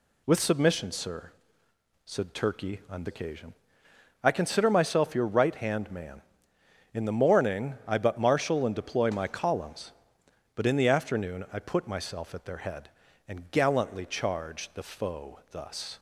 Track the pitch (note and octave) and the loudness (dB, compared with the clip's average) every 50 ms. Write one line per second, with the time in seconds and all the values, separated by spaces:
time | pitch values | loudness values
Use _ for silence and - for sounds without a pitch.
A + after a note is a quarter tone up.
0 | _ _ _ _ _ - D#3+ - - - E3 C#3+ C#3+ E3 E3 - - F#2+ - - | _ _ _ _ _ 2 2 4 4 2 2 6 4 4 4 2 -6 -8 -8 -6
1 | - F#2+ E2+ D#2+ - - _ _ _ _ _ _ _ _ _ _ _ _ _ _ | -6 -8 -8 -10 -12 -16 _ _ _ _ _ _ _ _ _ _ _ _ _ _
2 | _ - - - G2 F2 _ - - G#2+ G2 - - F#2+ G2+ F#2+ - - G2 F2+ | _ -8 -6 -6 -6 -6 _ -2 -2 -2 -2 -2 -8 -8 -8 -8 -12 -12 -10 -8
3 | E2+ F2+ - - F2+ E2 D2+ D2+ - D#2+ - _ _ _ _ _ _ _ _ _ | -8 -8 -8 -8 -10 -10 -10 -12 -16 -18 -20 _ _ _ _ _ _ _ _ _
4 | _ _ _ _ - C3 - - F3 - - G3+ G3+ A3+ G#3+ F#3 D#3+ - - D#3+ | _ _ _ _ 2 2 4 4 -2 2 2 2 4 6 6 4 4 4 2 2
5 | D3+ D3+ - B2 A#2+ A2 G2 A#2+ B2+ - - - A#2 G#2+ G#2 G#2+ G2+ - F#2 F2 | 2 2 2 0 0 4 4 4 4 4 2 -2 -4 -2 -2 -2 -4 -6 -8 -10
6 | E2 C#2+ C2+ C2+ _ _ _ _ _ _ _ _ _ _ _ _ _ _ - A2+ | -10 -12 -14 -18 _ _ _ _ _ _ _ _ _ _ _ _ _ _ -6 -4
7 | A2 G#2+ G#2+ A2+ B2+ D#3 G3+ D#3 B2+ G#2+ F#2 G2 A#2+ C#3+ C#3 - - - A2 A2 | -2 0 2 4 6 6 6 6 6 4 0 -2 -4 -6 -8 -12 -4 -2 0 4
8 | G#2+ A#2 - A#2+ A2+ A#2+ C#3 D3 - - E3 D3+ C3+ A#2 G#2 G#2+ - - - B2+ | 4 2 2 4 4 4 4 4 2 -2 0 0 0 0 -2 -2 -6 -2 0 2
9 | A#2 A2+ G#2 G2+ F#2+ F#2 - - - F3 E3 G2+ D#2 D2+ D2+ - - - _ _ | 2 2 2 0 -2 -4 -4 -2 0 0 0 -2 -4 -8 -14 -16 -18 -20 _ _
10 | _ _ _ _ _ _ _ _ _ _ _ - A2 B2 C3+ C#3+ C3 B2 C3 D#3 | _ _ _ _ _ _ _ _ _ _ _ -2 0 2 2 4 4 4 4 4
11 | - - C3+ A2 G2+ F2+ F2+ F#2 F#2+ - - G#2 - - - F3 - A#2 G2 F2+ | 2 -2 -2 -2 -2 -4 -6 -8 -10 -8 -8 -10 -8 -2 -4 -4 -2 -2 -6 -6
12 | - - - E2+ E2+ - - F2 _ - F2+ E2 - G2 D#2+ C#2+ C#2+ - _ _ | -6 -8 -8 -10 -10 -10 -12 -12 _ -12 -12 -8 -8 -10 -10 -10 -16 -18 _ _
13 | _ _ _ _ _ - G2 F2 F2 F2+ - D3+ C#3 C#3 C#3+ C3 G#2 - F#2+ F#2+ | _ _ _ _ _ -14 -14 -14 -12 -2 0 2 2 4 2 2 0 -2 -4 -10
14 | F2+ - - - - G#2 F2+ E2 D#2+ D#2+ D#2+ - - - _ - - - - - | -8 -8 -6 -2 -2 0 -2 -2 -6 -8 -12 -12 -14 -12 _ -12 -12 -12 -8 -6
15 | G#2+ F#2 E2+ D2 C#2+ C#2 C2 - _ _ - E2 D2 - - - - - - - | -6 -6 -4 -8 -12 -14 -18 -20 _ _ -12 -12 -12 -10 -12 -12 -12 -12 -14 -14